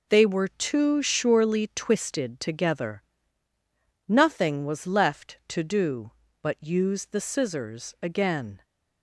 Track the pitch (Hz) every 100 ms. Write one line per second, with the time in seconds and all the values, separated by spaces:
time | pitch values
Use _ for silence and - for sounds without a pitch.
0 | _ 214 220 190 190 _ - 294 294 294
1 | 262 - 240 226 220 220 214 - - 220
2 | - - 123 123 - 156 175 151 117 104
3 | _ _ _ _ _ _ _ _ _ _
4 | - 226 311 - 165 143 143 151 180 202
5 | 170 147 - - - - 160 208 170 123
6 | 110 _ _ _ 151 - 151 180 190 196
7 | - 208 - - 247 160 110 117 - _
8 | 175 170 196 156 113 95 _ _ _ _